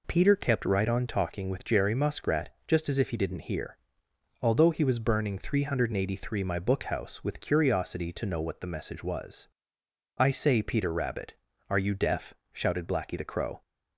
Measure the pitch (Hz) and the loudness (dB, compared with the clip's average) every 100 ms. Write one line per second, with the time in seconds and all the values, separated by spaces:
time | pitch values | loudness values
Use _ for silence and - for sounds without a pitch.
0 | - 165 185 202 - 110 - 98 113 120 | 0 4 6 4 4 2 4 2 4 0
1 | 123 101 85 - 95 92 - 107 101 120 | 0 0 0 -2 -4 -4 2 2 4 2
2 | 147 - - 78 - _ - 160 - 135 | 0 0 0 0 -2 _ 0 2 2 0
3 | 131 113 92 90 - 92 - - _ _ | 0 0 -2 -2 -4 -4 -4 -10 _ _
4 | _ _ _ _ 120 113 165 160 139 120 | _ _ _ _ 0 6 4 4 0 2
5 | 113 107 107 95 - 143 139 131 117 104 | 2 2 0 -4 -2 -2 0 0 0 0
6 | 95 95 - 104 95 87 98 139 - 65 | -2 -4 -4 -2 -2 -2 0 0 0 -4
7 | 60 - - - - 151 147 98 - 87 | -6 -6 -8 -8 0 2 4 2 -2 -4
8 | 85 - 104 82 80 - 90 80 - - | -6 -4 -4 -2 -4 -6 -6 -6 -8 -6
9 | 90 85 - - - _ _ _ _ _ | -4 -6 -8 -14 -18 _ _ _ _ _
10 | _ - 135 135 147 120 - 117 92 82 | _ 0 0 2 2 2 2 0 0 -2
11 | 67 - - _ _ _ _ 98 98 98 | -2 -6 -12 _ _ _ _ 0 0 0
12 | 80 - - - _ - 101 90 82 87 | 0 0 -4 -20 _ -2 -2 -2 -2 -4
13 | - 85 80 - 64 - _ _ _ | -2 -8 -4 -4 -4 -6 _ _ _